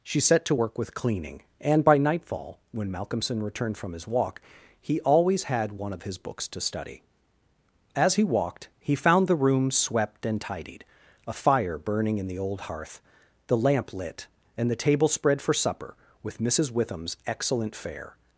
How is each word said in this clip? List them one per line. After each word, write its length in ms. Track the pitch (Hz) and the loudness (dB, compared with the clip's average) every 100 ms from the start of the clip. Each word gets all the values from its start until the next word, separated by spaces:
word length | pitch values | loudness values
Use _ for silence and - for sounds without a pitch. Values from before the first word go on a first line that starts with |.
She 160 | - 151 | -2 0
set 260 | - 165 | 4 4
to 100 | - | 4
work 260 | 139 113 - | 0 0 -2
with 160 | 110 | -8
cleaning; 480 | - 123 101 73 73 _ _ | -4 -2 -2 -6 -12 _ _
and 220 | 147 156 | 2 4
by 160 | 156 147 | 6 6
nightfall, 640 | 147 170 - 95 76 - _ | 4 0 -6 -10 -10 -16 _
when 220 | 113 101 | -6 -6
Malcolmson 500 | 92 104 117 - 113 | -6 -4 -4 -2 -4
returned 340 | 104 - 117 98 | -4 -4 -4 -4
from 180 | 98 | -8
his 120 | 85 95 | -10 -4
walk, 340 | 120 92 - - - - _ | -2 -2 -6 -20 -20 -20 _
he 200 | - 156 | -4 -2
always 440 | 139 151 180 190 | 4 4 4 0
had 280 | - 123 107 | 0 -2 -2
one 200 | 101 101 | -6 -8
of 120 | 92 | -8
his 140 | - 90 | -8 -8
books 280 | - - - | -10 -10 -10
to 120 | 92 | -6
study 420 | - - - - _ _ _ _ _ _ _ _ _ - | -6 -6 -10 -14 _ _ _ _ _ _ _ _ _ 2
as 180 | 175 | 2
he 80 | 196 | 4
walked, 460 | 208 110 87 - - _ | 2 2 0 -6 -20 _
he 160 | - | -2
found 320 | 143 170 180 190 | 2 4 4 4
the 80 | |
room 380 | 165 135 135 131 | 4 4 4 2
swept 520 | - - 113 107 _ | 0 0 0 -2 _
and 160 | 113 107 | -2 -2
tidied, 440 | - 92 73 - - _ _ _ - | -4 -8 -8 -16 -20 _ _ _ -10
a 60 | |
fire 440 | - - 135 92 76 | 0 4 4 2 -4
burning 420 | 107 107 110 107 | -2 0 0 -2
in 100 | 95 | -4
the 100 | 90 | -4
old 220 | 95 98 | -6 -6
hearth, 400 | - 80 78 - _ _ _ _ - | -8 -8 -10 -16 _ _ _ _ -2
the 80 | 117 | 2
lamp 360 | 127 139 - | 4 2 -2
lit, 360 | 95 87 - - _ _ - | -8 -8 -10 -20 _ _ -2
and 140 | 120 | -2
the 60 | 117 | 0
table 320 | 147 147 151 | 2 4 2
spread 340 | - 151 139 | 2 2 2
for 100 | - | 0
supper 440 | 147 - 92 - - _ _ | 0 0 -4 -10 -16 _ _
with 180 | 107 - | -12 -4
Missus 300 | 117 - 143 | 0 0 0
Witham's 460 | 117 113 87 85 - - | 0 -2 -4 -8 -8 -8
excellent 480 | 113 - 123 107 | -6 -2 -2 -2
fare. 440 | - - - - - _ | -6 -12 -10 -14 -20 _